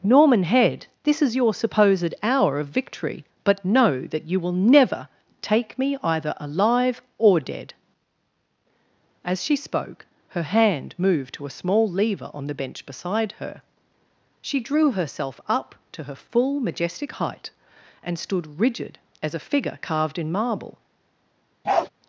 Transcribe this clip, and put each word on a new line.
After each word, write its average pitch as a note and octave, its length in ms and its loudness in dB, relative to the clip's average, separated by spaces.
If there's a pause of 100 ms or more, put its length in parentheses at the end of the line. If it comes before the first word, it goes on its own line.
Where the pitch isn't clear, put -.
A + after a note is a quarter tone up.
Norman B3 400 6
Head, E3+ 440 2 (160)
this D4 180 0
is A#3+ 140 0
your A#3+ 180 2
supposed G3 580 2 (120)
hour G3+ 360 2
of C#3+ 100 -6
victory, - 540 -6 (200)
but G3+ 200 2
know F3+ 440 2
that D3+ 180 -6
you F3 140 -2
will F3 140 -2
never G3 540 4 (360)
take A#3 340 -2
me C#4 240 -2
either D#3+ 360 -2
alive A3+ 680 -2 (160)
or G3+ 200 8
dead." C3 360 -8 (1500)
As F#3 200 -4
she D4 120 0
spoke - 520 -8 (220)
her F3 120 -6
hand D#3+ 560 0
moved F3 380 0
to C#3+ 100 -10
a C#3 100 -10
small G#3 320 0
lever F#3 460 -2
on C#3 140 -8
the D3 80 -6
bench C3+ 320 -8
beside G3 540 -4
her. C#3 200 -10 (800)
She - 200 -4
drew C#4+ 320 2
herself D3 560 -4
up A#3+ 260 -4 (180)
to D3+ 120 -10
her C#3 100 -10
full, C4+ 460 -2
majestic E3+ 540 -4
height, - 360 -6 (520)
and F3 160 -4
stood D#3 400 -6
rigid A3+ 420 -2 (240)
as D#3 100 -4
a D#3+ 120 -8
figure F#3+ 360 -2
carved D#3 360 -2
in D#3 140 -4
marble. G#3 480 -4 (1300)